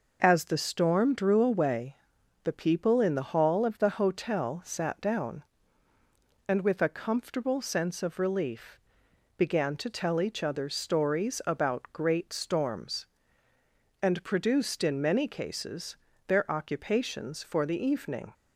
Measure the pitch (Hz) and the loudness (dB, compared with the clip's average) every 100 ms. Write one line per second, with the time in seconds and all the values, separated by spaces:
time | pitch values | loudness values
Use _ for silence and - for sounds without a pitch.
0 | _ _ 185 175 - 156 - - 170 175 | _ _ 6 6 2 -2 -2 0 2 4
1 | 247 254 196 214 247 196 147 117 127 - | 2 2 2 4 4 2 2 0 -4 -14
2 | _ _ _ _ - - 160 170 226 240 | _ _ _ _ -6 -2 0 2 4 4
3 | 202 139 131 165 156 180 233 220 208 - | 2 0 0 2 4 4 0 2 0 2
4 | 196 190 - 202 120 165 - - 160 - | 0 0 -4 -2 -2 -6 -8 -4 -4 -2
5 | 202 226 120 - - _ _ _ _ _ | -2 -2 -4 -8 -16 _ _ _ _ _
6 | _ _ _ _ - 196 190 185 160 - | _ _ _ _ -2 2 2 2 0 0
7 | - 233 - 262 254 262 - 180 175 - | -2 -2 -2 -4 -2 -2 -2 -2 -2 -2
8 | 180 - 185 190 143 113 - - _ _ | -6 -2 -2 0 -2 -6 -14 -20 _ _
9 | _ _ _ - 180 165 143 147 240 - | _ _ _ -2 2 2 0 -2 -8 -4
10 | 175 165 208 - 156 143 139 - - 165 | 0 0 0 -2 -4 -4 -4 -6 0 2
11 | 147 156 220 - - 156 143 123 - - | 2 0 -2 -4 -4 0 0 0 -8 -2
12 | 160 165 - - - 165 139 101 - - | 0 0 -2 -10 -2 0 0 -4 -8 -10
13 | - _ _ _ _ _ _ _ _ _ | -10 _ _ _ _ _ _ _ _ _
14 | 190 175 - 190 214 277 - - 170 139 | 0 0 -2 0 2 2 0 0 0 2
15 | 147 220 294 - 85 - - 143 - - | 2 2 0 -4 -8 -8 -8 -10 -12 -16
16 | _ _ - 190 - 156 - 143 - 220 | _ _ 0 0 2 -4 -4 -8 0 -2
17 | 254 - 117 156 - 165 147 170 262 294 | -2 -8 -10 -10 -4 -2 0 -2 0 -2
18 | - 131 - - _ | -4 -8 -8 -18 _